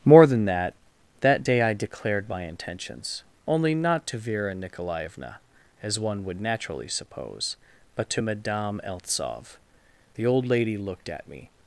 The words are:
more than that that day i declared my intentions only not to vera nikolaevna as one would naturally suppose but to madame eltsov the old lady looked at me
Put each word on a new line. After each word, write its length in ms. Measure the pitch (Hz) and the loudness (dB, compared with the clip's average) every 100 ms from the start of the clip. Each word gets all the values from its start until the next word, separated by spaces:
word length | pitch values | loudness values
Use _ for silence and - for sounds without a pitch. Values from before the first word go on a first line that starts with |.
more 220 | 143 156 | 12 12
than 200 | 156 120 | 12 6
that 280 | 101 90 90 - _ _ _ _ | 2 0 -2 -6 _ _ _ _
that 240 | 135 139 | 2 2
day 180 | 131 123 | 2 2
i 120 | 113 | 2
declared 560 | 104 107 - 110 101 104 | 0 -6 -6 -4 -4 -4
my 140 | 92 | -8
intentions 800 | 85 85 - 90 - 58 - - - _ - | -8 -10 -12 -12 -12 -12 -12 -14 -16 _ -2
only 280 | 160 160 | 0 2
not 320 | 156 165 165 - | 0 0 0 -2
to 100 | 117 | -8
vera 360 | 113 107 101 | -4 -2 -2
nikolaevna 840 | 92 92 - 87 82 80 - 62 - _ _ _ _ | -6 -10 -8 -6 -6 -8 -12 -16 -16 _ _ _ _
as 180 | 113 104 | -6 -4
one 240 | 110 101 | -4 -4
would 160 | 95 90 | -8 -6
naturally 480 | 110 113 - 71 64 | -4 -4 -6 -10 -8
suppose 680 | - - - 60 50 - - - - - - | -10 -10 -14 -12 -10 -10 -10 -20 -20 -12 -8
but 140 | 110 | -4
to 120 | - | -2
madame 600 | 113 107 107 107 104 101 98 | -2 -4 -4 -4 -4 -6 -8
eltsov 600 | 90 - - 65 57 - - _ _ _ _ _ - | -12 -6 -6 -6 -8 -16 -20 _ _ _ _ _ -4
the 100 | 117 | 0
old 220 | 127 123 | 0 2
lady 300 | 120 113 104 | 0 0 -2
looked 320 | 98 90 - | -6 -10 -10
at 180 | 78 - | -12 -12
me 220 | 69 - _ | -18 -20 _